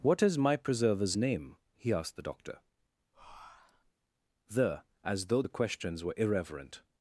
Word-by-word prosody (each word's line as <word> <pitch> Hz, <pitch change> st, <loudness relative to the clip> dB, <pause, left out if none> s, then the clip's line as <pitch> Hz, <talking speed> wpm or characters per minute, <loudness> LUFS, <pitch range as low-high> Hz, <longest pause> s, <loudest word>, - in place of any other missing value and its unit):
"What 185 Hz, -, +5 dB
is 200 Hz, -4 st, +6 dB
my 140 Hz, 0 st, +5 dB
preserver's 110 Hz, -9 st, +2 dB
name?" 105 Hz, -, -1 dB, 0.2 s
he -, -, -1 dB
asked 80 Hz, -2 st, -2 dB
the -, -, -11 dB
doctor. -, -, -10 dB, 1.8 s
The -, -, +1 dB, 0.2 s
as 95 Hz, -3 st, -2 dB
though 125 Hz, +6 st, +3 dB
the 135 Hz, -, -1 dB
questions 90 Hz, -7 st, -3 dB
were 90 Hz, -, -3 dB
irreverent. 85 Hz, -11 st, -2 dB
105 Hz, 135 wpm, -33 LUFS, 85-125 Hz, 1.8 s, is